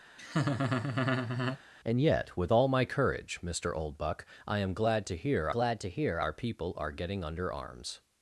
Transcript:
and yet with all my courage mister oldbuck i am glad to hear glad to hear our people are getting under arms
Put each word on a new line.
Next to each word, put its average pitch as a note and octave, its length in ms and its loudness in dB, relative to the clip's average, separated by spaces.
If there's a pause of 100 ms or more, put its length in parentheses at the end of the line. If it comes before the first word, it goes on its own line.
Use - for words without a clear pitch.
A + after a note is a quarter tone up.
(1800)
and A#2+ 160 2
yet A#2+ 360 4
with F2+ 160 2
all B2+ 160 8
my C3 160 4
courage - 580 0
mister E2+ 320 -4
oldbuck D#2 500 -4 (220)
i G#2 120 0
am F#2+ 140 0
glad A2 340 2
to F2+ 100 -4
hear E2+ 340 0
glad A#2 320 0
to G2 100 -6
hear G2 320 0
our - 140 0
people G#2+ 420 -4
are D2+ 140 -4
getting F2 340 -4
under E2 260 -4
arms B1 500 -10 (220)